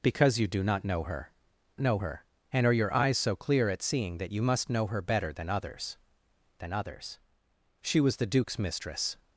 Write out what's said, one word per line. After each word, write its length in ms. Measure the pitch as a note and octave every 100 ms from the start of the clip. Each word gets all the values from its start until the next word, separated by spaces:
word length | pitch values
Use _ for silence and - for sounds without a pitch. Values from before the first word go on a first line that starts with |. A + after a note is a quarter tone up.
"Because 380 | C3 - C#3+ A#2
you 80 | G#2
do 160 | G2
not 200 | G2 G2
know 200 | G2 F2
her." 280 | D#2+ D2 C2+ _ _ _ _ -
"Know 180 | C3+ G#2
her! 300 | F2+ C#2 _ _ _
And 140 | C3 A#2+
are 80 |
your 180 | A#2+ G#2
eyes 260 | A#2+ C3+ B2+
so 180 | - G2
clear 340 | - C#3 G#2+
at 140 | F#2+
seeing 340 | - C#3 F#2+ E2+
that 140 | F2+
you 100 | G#2
must 260 | B2 B2+ -
know 200 | A#2 G#2+
her 140 | G#2+
better 300 | F2+ A2 E2
than 160 | D2+ E2+
others 500 | G2 - A#1 - - _ _ _ _ _ _
than 160 | E2+
others? 480 | G2+ G2 A#1+ - - _ _ _ _ _ _
She 180 | - D#3+
was 160 | C#3 -
the 100 | A2
Duke's 320 | C3 A#2 -
mistress." 600 | F#2+ - - D2 - - _